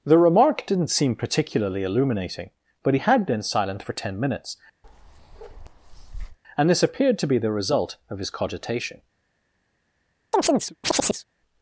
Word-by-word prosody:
The 155 +3 +7
remark 200 - +6
didn't 180 -6 0
seem 135 -7 +2
particularly 105 -6 -2
illuminating, 100 -2 -2 0.3
but 135 - +2
he 135 - +3
had 220 - +4
been 105 - -2
silent 95 +1 -2
for - - -9
ten 95 0 -7
minutes, 130 -2 -4 2.0
and 145 +3 +4
this 175 -1 +4
appeared 250 +7 +2
to 175 - -1
be 130 -3 +3
the 110 -2 -2
result 100 -2 -1
of - - -9
his - - -5
cogitation. - - -6
135 Hz, 125 wpm, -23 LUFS, 105-170 Hz, 2.0 s, The